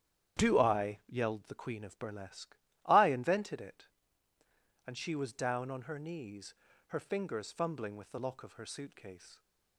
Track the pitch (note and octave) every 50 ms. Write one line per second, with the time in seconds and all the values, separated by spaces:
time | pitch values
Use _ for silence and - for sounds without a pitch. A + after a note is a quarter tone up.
0 | _ _ _ _ _ _ _ - G#3 A#3 - - A#2+ A2+ G#2 G#2 G2+ G#2 G#2 -
1 | _ - B2 B2 A#2 A2 A2 G#2+ - - C#3 - - C3+ A#2 G#2+ G#2+ F#2+ - _
2 | B2 A2 G#2 G2+ G2 F#2 - - - _ - _ _ _ _ _ _ - E3 G3+
3 | G#3+ E3 C3 B2 B2 D#3+ F#3 G#3 G3+ - - C3 G2+ F#2+ _ - - _ _ _
4 | _ _ _ _ _ _ _ _ _ _ _ _ _ _ _ _ _ - B2 -
5 | - F3 D#3+ D3 C#3 A#2+ - - C3+ B2 B2 B2 B2+ C3 C3+ C3 A#2+ D#3+ D#3 C#3+
6 | D3 D#3+ F3 E3 B2+ G2+ G#2 G2+ F#2+ - - _ _ _ _ _ _ _ - D3
7 | - _ G3+ G3+ G3 D3+ A#2+ G#2+ G#2 - - - E3+ E3 D#3+ A#2+ A2+ G2+ G2+ G#2
8 | G2 _ - - B2+ C3 B2+ - - G#2 - - A2 - - - C#3 C#3+ _ -
9 | - G2+ F#2 F2+ - - - _ _ _ _ _ _ _ _